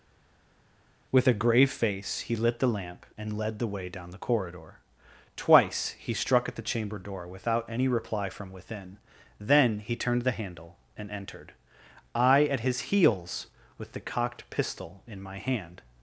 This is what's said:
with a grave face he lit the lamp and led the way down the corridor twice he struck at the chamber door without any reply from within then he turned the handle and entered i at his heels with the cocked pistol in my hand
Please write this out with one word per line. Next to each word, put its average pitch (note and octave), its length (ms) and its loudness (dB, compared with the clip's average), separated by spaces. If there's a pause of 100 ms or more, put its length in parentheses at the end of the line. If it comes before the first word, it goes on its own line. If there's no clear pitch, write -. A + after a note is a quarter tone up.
(1120)
with B2+ 160 6
a B2 60 6
grave A#2+ 380 4
face G2+ 480 -2
he - 160 -2
lit A#2 240 0
the C3 80 4
lamp F2+ 380 -4 (120)
and G#2+ 200 -4
led G#2+ 200 -2
the A#2 100 -2
way G2 220 -4
down F2+ 220 -10
the F2+ 80 -12
corridor F2 600 -2 (580)
twice - 600 4
he - 160 -4
struck B2 340 2
at - 80 -8
the - 60 -6
chamber G#2+ 380 -4
door F#2 280 -8
without A2+ 400 -2
any A#2+ 200 0
reply A2 420 0
from F#2+ 220 -8
within F#2+ 460 -10 (440)
then A#2 380 4
he A2 160 -4
turned A#2+ 280 0
the B2 80 2
handle F2 460 -8 (200)
and G#2 120 -10
entered F#2 440 -10 (600)
i C3 320 6
at C3+ 140 -2
his B2 320 -2
heels A#2+ 560 2 (300)
with - 160 -10
the G#2+ 80 -6
cocked - 480 -4
pistol F#2+ 580 -6
in G2+ 140 -10
my G2 180 -10
hand F#2 420 -4 (220)